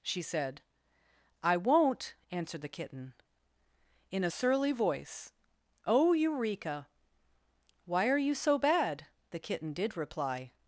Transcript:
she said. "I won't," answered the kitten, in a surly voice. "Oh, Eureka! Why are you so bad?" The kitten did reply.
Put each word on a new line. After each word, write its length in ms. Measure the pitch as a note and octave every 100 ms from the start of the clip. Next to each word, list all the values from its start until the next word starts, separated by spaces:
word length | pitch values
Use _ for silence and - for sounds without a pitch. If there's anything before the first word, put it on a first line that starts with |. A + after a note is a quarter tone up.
she 200 | - F#3
said. 400 | E3 D#3+ C#3 C#3+ _ _ _ _ _ _ _ _
"I 140 | E3+ F3
won't," 580 | G3 D#4 D4 - - - _
answered 300 | F3+ E3 D#3
the 60 | D3
kitten, 460 | - D3 C3+ C3 - _ _ _ _ _ _ _ _ _
in 120 | F#3+
a 80 | F3
surly 440 | - B3+ C4+ C#4
voice. 600 | A#3+ G3 C#3 C#3+ - - _ _ _ _ _
"Oh, 280 | - A#3+ E4+
Eureka! 760 | E4 D#4 C#4+ A3 G3+ E3 D3 C#3 _ _ _ _ _ _ _ _ _
Why 240 | - F3 A3
are 100 | C#4+
you 160 | C#4
so 240 | D4 - C#4+
bad?" 480 | C#4 E4+ G3+ D3 - _ _
The 80 | E3
kitten 340 | - G3 D#3
did 240 | D3+ G#3 F3
reply. 560 | D3 - C#3 B2+ B2+ _